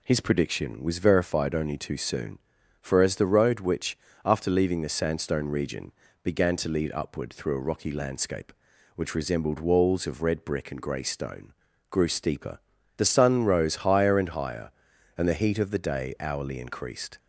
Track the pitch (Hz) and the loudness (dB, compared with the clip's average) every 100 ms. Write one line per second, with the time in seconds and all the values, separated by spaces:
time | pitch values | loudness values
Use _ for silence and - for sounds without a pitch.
0 | - 123 - 85 78 - 69 55 76 85 | 2 0 4 2 2 -2 -6 -4 -6 2
1 | 101 95 87 76 71 80 78 71 - 71 | 6 6 4 0 0 -2 -2 -6 -6 -6
2 | - 67 55 - _ _ _ _ - 92 | -4 -6 -6 -12 _ _ _ _ 2 4
3 | 95 95 92 104 117 117 92 87 - - | 4 4 4 4 4 2 -2 -2 -4 -10
4 | _ _ - 107 - 92 95 85 76 - | _ _ 2 2 4 2 2 0 -4 -2
5 | 80 80 - 78 73 73 69 52 50 _ | -2 -2 -2 -2 0 -2 -4 -8 -12 _
6 | _ _ - 80 87 87 82 78 78 - | _ _ -6 0 0 0 -2 -2 -2 -4
7 | 71 - 60 - 78 69 67 78 80 71 | -8 -8 -10 -6 -4 -2 -4 -4 -6 -6
8 | 69 67 - 50 - - _ _ _ - | -6 -6 -6 -8 -12 -20 _ _ _ -8
9 | 80 82 76 85 78 73 82 90 90 92 | -4 -4 0 0 0 -2 2 4 4 2
10 | 87 69 82 82 - 69 - 67 73 67 | -2 -2 -2 -2 -2 -6 -6 -10 -6 -6
11 | 67 - 60 50 50 _ _ _ _ 95 | -6 -8 -10 -10 -18 _ _ _ _ 2
12 | 85 - 87 73 - 50 _ _ _ - | 2 2 -2 -4 -8 -14 _ _ _ -2
13 | 104 - 123 127 107 90 80 - 95 98 | 2 6 6 4 4 4 2 0 2 4
14 | 101 98 90 80 67 57 52 _ _ _ | 4 2 0 -4 -6 -8 -14 _ _ _
15 | _ - 87 80 107 101 98 101 85 69 | _ -2 0 2 0 0 -2 -2 -2 -4
16 | 65 - 76 71 69 65 62 - 64 60 | -6 -6 -6 -4 -6 -8 -10 -10 -10 -10
17 | - - | -14 -16